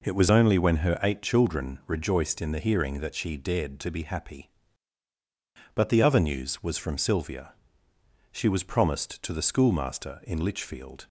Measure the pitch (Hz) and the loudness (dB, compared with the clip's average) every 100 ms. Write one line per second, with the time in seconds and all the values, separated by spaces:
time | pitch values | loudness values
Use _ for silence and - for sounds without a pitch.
0 | - 95 95 110 113 92 87 80 87 85 | -4 2 6 8 6 6 4 4 2 2
1 | 101 101 - 117 117 73 65 67 - 80 | 0 -2 0 2 4 0 -6 -10 -6 -4
2 | 85 92 76 - 80 78 101 101 69 69 | 0 0 0 -4 -4 -2 0 0 0 -4
3 | 76 - - 82 90 90 73 69 90 82 | -6 -6 -8 -8 -4 -4 -4 -8 -8 -6
4 | 80 87 - 69 - _ _ _ _ _ | -6 -8 -8 -18 -18 _ _ _ _ _
5 | _ _ _ _ _ _ - - 104 113 | _ _ _ _ _ _ -8 -2 2 4
6 | 139 135 78 67 65 - 87 - 92 76 | 6 4 2 -2 -6 -6 -6 -6 -6 -4
7 | - 98 71 65 69 _ _ _ _ _ | -2 -2 -4 -12 -14 _ _ _ _ _
8 | _ _ _ - 113 95 - 120 90 71 | _ _ _ -2 0 0 -2 0 0 0
9 | - - - 80 - - 127 82 67 - | -8 -12 -8 -6 -2 2 2 2 -2 -8
10 | - 67 - 82 87 - - 64 65 65 | -12 -14 -6 -4 -2 -4 -12 -12 -14 -18
11 | - | -20